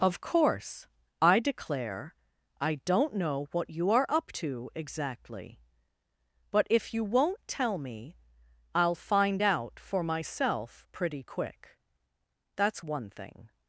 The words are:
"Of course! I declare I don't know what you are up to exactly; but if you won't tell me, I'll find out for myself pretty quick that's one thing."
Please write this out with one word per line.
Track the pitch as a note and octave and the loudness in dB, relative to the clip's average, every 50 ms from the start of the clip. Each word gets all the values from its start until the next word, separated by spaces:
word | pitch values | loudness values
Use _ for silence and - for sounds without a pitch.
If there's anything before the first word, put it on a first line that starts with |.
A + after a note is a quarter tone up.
"Of | G3 F#3 F3 - | 4 2 2 0
course! | - - - E4+ D#4+ A3 A2+ G#2 - - - - - _ _ _ _ _ _ _ | -8 0 4 4 4 4 2 0 -8 -14 -16 -16 -20 _ _ _ _ _ _ _
I | D#3 E3+ F#3 A#3+ | 6 6 6 6
declare | A3+ - - - - - D3+ C3 B2 G#2+ G2 G2 B2+ E3+ _ _ _ _ _ _ _ _ _ _ | 4 0 -4 -4 -6 -4 -4 -2 -2 -4 -4 -6 -8 -10 _ _ _ _ _ _ _ _ _ _
I | - D#3+ D#3 C#3 _ | -2 -2 -2 -2 _
don't | F3+ F3+ G#3 C#4+ D#4 - | 2 4 4 4 2 0
know | G3+ F3+ D#3 C#3 C3+ D3 - | -2 -2 0 -2 -2 -4 -2
what | - F3 - - | -2 -4 -4 -2
you | D#3 D#3+ E3+ F#3+ | -4 -2 0 2
are | A3 B3 C#4 - | 4 2 2 2
up | - D#4+ - - - - | 0 -2 -2 -4 -10 -6
to | - D3 C3 A#2+ A#2+ A#2+ - | -6 -4 -4 -6 -8 -8 -8
exactly; | D#3+ D#3+ C#3 - - D3 C3+ B2 _ _ - A#2 G2 F#2 F#2+ A#2 - _ _ _ _ _ _ _ _ _ _ _ _ _ _ _ _ _ _ | -10 -10 -8 -6 -4 -4 -4 -6 _ _ -12 -12 -12 -12 -12 -16 -20 _ _ _ _ _ _ _ _ _ _ _ _ _ _ _ _ _ _
but | - G#3 - - | 2 2 4 4
if | A3+ A3+ - - - | 2 2 2 -2 -4
you | A3+ A3 | -4 -2
won't | G3+ G#3+ B3 C#4+ F4 G4 - _ | 2 2 2 2 2 0 -6 _
tell | - - - C4 A#3 G#3 | -12 -4 -2 -2 -2 -2
me, | E3 C#3 C3 A#2 G#2+ A2 D3+ - - _ _ _ _ - _ _ _ _ _ _ | -4 -6 -8 -8 -10 -12 -14 -16 -20 _ _ _ _ -20 _ _ _ _ _ _
I'll | F3 F3 F3 F3 | 2 2 2 2
find | - - - G#3 G3 G3 G3+ G3 F#3+ | -2 -2 2 4 4 4 4 2 2
out | G3+ G#3 F3+ C3+ A#2 A2+ - - | 2 2 2 0 -2 -8 -12 -18
for | - - - F#3+ E3+ | -8 -4 -2 -2 0
myself | E3 D#3+ D#3+ D#3+ - - - C#4+ A#3 D#3 A2+ A2 - - - _ _ | 0 -2 -2 -4 -8 -4 -2 0 0 0 -2 -4 -8 -14 -20 _ _
pretty | - - F#3 E3 D3 C#3 B2+ | -6 -4 -4 -4 -4 -6 -10
quick | - - - D3 G2+ - _ - - _ _ _ _ _ _ _ _ _ _ _ _ _ _ _ _ _ | -8 -6 -4 -4 -6 -6 _ -20 -20 _ _ _ _ _ _ _ _ _ _ _ _ _ _ _ _ _
that's | - G3+ G#3+ G#3 - | 0 0 0 0 -4
one | F3 D3+ D3+ C#3 A2+ G2 | -6 -6 -6 -4 -6 -8
thing." | _ - G2 - - - - A2 _ _ _ | _ -14 -14 -14 -14 -20 -20 -20 _ _ _